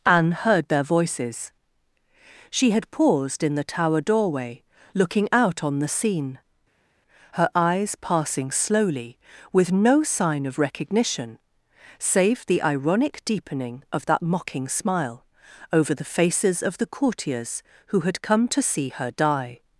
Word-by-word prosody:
Anne 170 Hz, -1 st, +6 dB
heard 175 Hz, -2 st, +2 dB
their 145 Hz, -2 st, +2 dB
voices. 140 Hz, -7 st, -1 dB, 1.0 s
She 255 Hz, -4 st, +3 dB
had 220 Hz, +2 st, 0 dB
paused 165 Hz, -, +1 dB
in 150 Hz, -2 st, +1 dB
the 145 Hz, -, -1 dB
Tower 160 Hz, 0 st, 0 dB
doorway, 145 Hz, -, -1 dB, 0.3 s
looking 200 Hz, +2 st, +2 dB
out 235 Hz, -9 st, +3 dB
on 140 Hz, -1 st, -1 dB
the 150 Hz, 0 st, -2 dB
scene, 145 Hz, -, -2 dB, 0.9 s
her 170 Hz, -, +2 dB
eyes 175 Hz, +4 st, +2 dB
passing 150 Hz, -6 st, -2 dB
slowly 140 Hz, -, 0 dB, 0.3 s
with 185 Hz, -1 st, +3 dB
no 245 Hz, +10 st, +5 dB
sign 160 Hz, -, 0 dB
of 135 Hz, +2 st, -7 dB
recognition, 150 Hz, -, -1 dB, 0.6 s
save 200 Hz, +6 st, +3 dB
the 180 Hz, -2 st, +1 dB
ironic 160 Hz, -, 0 dB
deepening 140 Hz, -, -5 dB
of 155 Hz, -4 st, -4 dB
that 160 Hz, +1 st, +1 dB
mocking 165 Hz, -6 st, -4 dB
smile, 135 Hz, -7 st, -2 dB, 0.5 s
over 160 Hz, -1 st, +3 dB
the 155 Hz, -, -8 dB
faces 175 Hz, +3 st, +2 dB
of 195 Hz, -3 st, -2 dB
the 235 Hz, -, -2 dB
courtiers 145 Hz, -, -3 dB, 0.3 s
who 195 Hz, -, +1 dB
had 185 Hz, +2 st, -3 dB
come 220 Hz, +3 st, +3 dB
to 280 Hz, +3 st, 0 dB
see 145 Hz, -, 0 dB
her 125 Hz, -1 st, -6 dB
die. 135 Hz, -3 st, -1 dB
165 Hz, 140 wpm, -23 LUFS, 140-200 Hz, 1.0 s, Anne